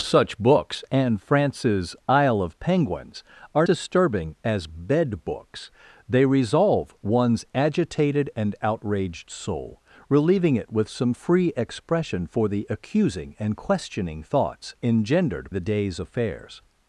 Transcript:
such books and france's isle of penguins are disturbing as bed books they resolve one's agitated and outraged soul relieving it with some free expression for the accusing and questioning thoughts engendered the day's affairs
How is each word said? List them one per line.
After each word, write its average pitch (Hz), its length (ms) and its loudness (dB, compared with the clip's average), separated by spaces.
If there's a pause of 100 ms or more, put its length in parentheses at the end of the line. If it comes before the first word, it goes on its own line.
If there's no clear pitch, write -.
such - 360 2
books 117 520 2
and 127 320 0
france's 127 720 0 (140)
isle 127 320 4
of 87 180 -6
penguins 95 640 -2 (300)
are 160 140 4
disturbing 139 800 0
as 107 240 -2
bed 98 560 -4
books - 480 -10 (380)
they 131 160 4
resolve 135 760 2
one's 117 420 2 (100)
agitated 147 800 0
and 104 280 -2
outraged 104 680 -4
soul - 500 -8 (280)
relieving 156 480 4
it - 160 -6
with 110 160 0
some 123 260 -2
free 175 400 2
expression 120 720 -4
for 110 220 0
the 101 200 -4
accusing 98 680 -2
and 107 180 -2
questioning 85 680 -4
thoughts - 580 -2
engendered 113 720 0
the 95 100 -4
day's 101 380 -2
affairs 92 640 -8 (260)